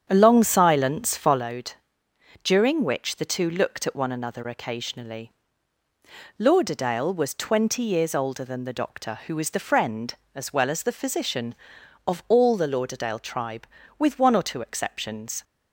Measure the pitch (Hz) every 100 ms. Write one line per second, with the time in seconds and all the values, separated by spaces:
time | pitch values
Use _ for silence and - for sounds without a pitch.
0 | _ 196 220 240 214 196 175 147 131 175
1 | 240 - 156 135 117 123 - - _ _
2 | _ _ _ - - 190 240 330 175 120
3 | - - - - 170 175 190 - - -
4 | 131 123 120 120 120 120 - 120 117 127
5 | 117 113 113 _ _ _ _ _ _ _
6 | _ - - _ 226 370 262 143 123 117
7 | 151 180 143 - - 220 220 - 226 170
8 | 160 151 135 131 131 127 127 123 113 -
9 | - 110 - 156 156 196 - 269 147 110
10 | 120 - _ 135 - 143 127 160 - -
11 | 269 349 - 131 117 - - - - _
12 | - 175 _ 240 247 220 151 135 127 131
13 | 117 110 - 127 117 113 - - - _
14 | 302 - 262 220 - 120 110 - 107 -
15 | - 107 113 - _ _ _